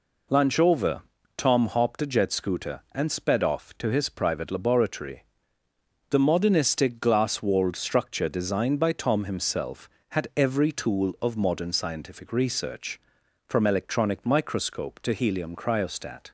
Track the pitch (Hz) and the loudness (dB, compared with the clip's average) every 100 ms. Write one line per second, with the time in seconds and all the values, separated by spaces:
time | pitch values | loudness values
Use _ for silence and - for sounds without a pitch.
0 | _ _ _ 139 139 143 175 151 90 71 | _ _ _ 2 4 4 4 4 0 -2
1 | - _ _ - 135 123 113 120 120 - | -10 _ _ -2 2 4 4 2 0 0
2 | 147 123 95 - 104 90 78 67 _ - | 0 2 2 -2 -2 -4 -4 -10 _ -4
3 | 156 - - 120 85 73 - - 117 131 | -4 -2 0 2 2 -2 -6 -6 -2 0
4 | 139 - 87 78 80 92 117 123 107 - | -2 -2 -2 -2 -4 -2 0 2 2 -2
5 | 71 64 _ _ _ _ _ _ _ _ | -10 -12 _ _ _ _ _ _ _ _
6 | _ 139 139 170 208 180 135 - 131 117 | _ 2 4 4 4 2 2 0 0 0
7 | 117 107 107 - 101 95 92 87 - 123 | 2 4 2 -2 2 2 2 -2 0 0
8 | - - 82 90 90 98 120 143 165 160 | 0 -4 -2 -2 -2 -2 0 0 0 0
9 | 131 107 101 92 - - 64 67 - _ | 0 0 0 -4 -4 -4 -6 -10 -18 _
10 | _ 156 127 - 135 135 151 - 120 98 | _ -6 -4 0 0 2 0 0 -2 0
11 | 95 - 120 110 98 85 87 - 85 80 | 0 -2 -4 0 0 0 -4 -4 -4 -8
12 | 76 - - 117 131 - 67 - - - | -10 -16 -4 -2 -2 -2 -6 -8 -12 -14
13 | _ _ _ _ _ 123 107 98 - - | _ _ _ _ _ 2 4 2 0 0
14 | 104 98 120 147 - 107 - - 71 - | 0 0 0 0 0 -4 -4 -6 -10 -6
15 | - 110 117 95 82 85 120 110 92 - | -6 -2 -2 -2 -6 -6 -2 -2 -2 -6
16 | 69 123 - | -12 -14 -18